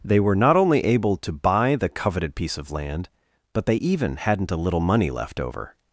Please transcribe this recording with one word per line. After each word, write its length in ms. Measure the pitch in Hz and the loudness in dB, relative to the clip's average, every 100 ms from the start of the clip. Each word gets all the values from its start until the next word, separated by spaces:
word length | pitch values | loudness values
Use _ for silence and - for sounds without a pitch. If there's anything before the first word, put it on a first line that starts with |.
They 160 | 95 104 | 4 4
were 160 | 101 | 4
not 220 | 98 127 175 | 4 4 4
only 260 | 190 147 | 4 2
able 340 | 95 120 104 92 | 2 2 2 -2
to 140 | - | -4
buy 440 | 76 95 98 123 | -2 0 2 2
the 140 | 139 90 | 0 -2
coveted 460 | - 104 90 80 | -2 -4 -2 -6
piece 220 | - 82 - | -4 -6 -6
of 140 | 71 | -8
land, 380 | 76 73 78 90 _ _ _ _ | -8 -6 -6 -8 _ _ _ _
but 120 | 110 | -4
they 100 | - | -2
even 440 | 113 165 185 104 65 | 0 0 0 -2 -2
hadn't 340 | - 101 92 | -2 -2 -2
a 60 | 85 | -2
little 240 | 87 85 | 0 0
money 300 | 85 113 80 | 2 2 0
left 300 | 60 55 - | -4 -8 -6
over. 340 | 62 60 52 _ _ | -6 -8 -14 _ _